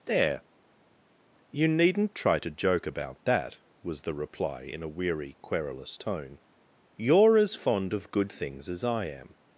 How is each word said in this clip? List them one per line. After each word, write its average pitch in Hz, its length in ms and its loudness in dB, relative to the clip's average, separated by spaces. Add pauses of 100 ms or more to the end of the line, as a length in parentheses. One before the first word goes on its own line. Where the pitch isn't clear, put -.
"There, 90 400 0 (1040)
you 151 180 2
needn't 180 460 4
try 85 260 2
to 82 120 -4
joke 90 340 0
about 69 400 -8
that," 98 360 0 (200)
was 80 220 -6
the 82 100 -4
reply, 73 520 -6
in 78 180 -10
a 78 120 -8
weary, 78 460 -4
querulous 69 560 -6
tone. 73 440 -6 (540)
"You're 196 440 6
as 208 160 2
fond 98 360 0
of 98 200 -4
good 101 200 2
things 69 380 -8
as 90 160 -6
I 113 220 -2
am." 67 280 -12 (220)